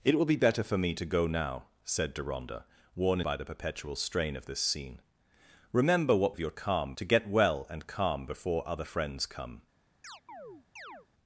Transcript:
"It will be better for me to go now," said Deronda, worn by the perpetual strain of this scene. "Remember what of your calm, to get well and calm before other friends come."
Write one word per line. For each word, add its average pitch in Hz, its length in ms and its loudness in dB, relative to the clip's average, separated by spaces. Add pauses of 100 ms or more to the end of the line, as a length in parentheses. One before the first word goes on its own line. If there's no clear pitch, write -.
"It 147 140 6
will 160 80 4
be 151 120 4
better 117 260 4
for 98 160 0
me 87 160 2
to 90 100 -4
go 85 220 2
now," 78 380 -2 (180)
said - 320 -2
Deronda, 64 500 -6 (300)
worn 92 260 2
by 76 140 0
the 71 100 -6
perpetual 78 500 -6
strain 78 420 -2
of - 80 -10
this 69 140 -6
scene. 67 420 -4 (720)
"Remember 143 420 4
what 95 180 2
of - 80 -14
your 78 160 -2
calm, 76 420 0
to - 80 -8
get 113 240 4
well 95 400 4
and 80 180 -10
calm 76 380 -2
before 80 420 -2
other 78 180 -4
friends 71 400 -4
come." 62 360 -12 (1600)